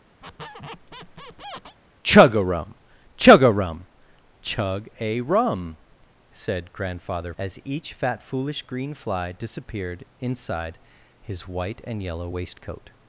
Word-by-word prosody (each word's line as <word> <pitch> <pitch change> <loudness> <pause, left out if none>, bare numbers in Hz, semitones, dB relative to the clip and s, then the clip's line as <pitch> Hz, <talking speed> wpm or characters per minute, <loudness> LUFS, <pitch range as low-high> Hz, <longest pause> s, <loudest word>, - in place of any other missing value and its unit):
"Chug 205 - +10
a 105 -3 +1
rum! 85 -4 -4 0.4
Chug 135 - +11
a 125 - +8
rum! 90 -4 -4 0.6
Chug 95 +2 -2
a 110 +2 -3
rum!" 120 - -1 0.5
said 90 0 -7
Grandfather 90 -2 -8
As 95 -1 -8
each 140 +2 -7
fat, 125 -5 -4
foolish, 135 +2 -6
green 130 +3 -8
fly 95 -11 -6
disappeared 95 -3 -9 0.2
inside 125 - -6 0.5
his 95 -2 -11
white 90 +4 -8
and 110 -5 -8
yellow 85 -1 -8
waistcoat. 90 0 -11
95 Hz, 110 wpm, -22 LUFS, 90-125 Hz, 0.6 s, Chug